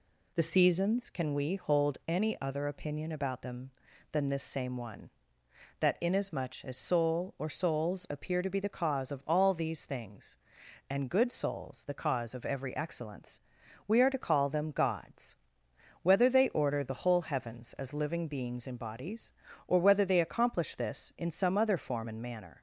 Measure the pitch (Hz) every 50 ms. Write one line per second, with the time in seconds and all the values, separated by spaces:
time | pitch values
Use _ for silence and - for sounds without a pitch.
0 | _ _ _ _ _ _ _ - 160 - - 190 180 180 170 170 190 208 226 247
1 | - - _ - 165 151 143 143 143 151 190 190 - - 151 147 143 147 139 -
2 | _ - 165 185 214 220 - - - 135 135 143 143 147 147 - - 156 147 151
3 | 156 160 160 143 147 131 127 - - 127 123 123 127 135 _ _ _ _ - -
4 | - _ - 151 143 139 139 131 - - - 139 127 127 127 123 120 113 104 -
5 | - - _ _ _ _ _ _ _ _ _ - - - _ _ 156 147 - -
6 | - 170 185 196 196 - - 143 127 127 - - - 131 127 - - - 180 170
7 | 165 165 160 170 180 190 _ _ - 156 - - - 170 156 151 156 170 190 180
8 | - - 147 - - - 180 180 175 185 170 196 175 165 - - 175 156 147 135
9 | 135 - 143 131 - - 165 185 190 196 185 160 165 156 165 - - - 139 123
10 | 113 113 104 - - - - _ _ _ _ - - - - - _ _ 139 139
11 | 139 127 160 196 254 240 - - - 131 117 98 85 - - - - - 139 -
12 | - 160 135 120 120 117 - 123 - - 139 127 135 131 - - 156 - - -
13 | 117 107 101 73 - - - - _ _ _ _ _ - - - _ - 214 233
14 | 254 269 262 254 - - 160 143 139 143 139 151 151 160 143 - 147 123 107 82
15 | 57 55 - - - - - _ _ _ _ _ _ _ _ _ - - - _
16 | _ 175 190 190 240 254 240 262 269 - - 151 147 143 143 147 139 - 131 -
17 | - 180 180 180 165 - 151 131 - 120 113 - - - - - 131 123 - 147
18 | 147 147 165 170 170 147 147 135 123 120 123 123 - 131 123 117 120 110 110 113
19 | 131 175 220 233 - - _ _ _ - - - - - 180 180 170 196 202 190
20 | 202 175 190 175 165 - - - 233 240 - - 151 - - - 120 107 135 -
21 | - - _ - 165 170 - - 196 180 190 202 226 214 196 143 - - 127 113
22 | 113 113 110 110 117 123 120 110 95 85 - -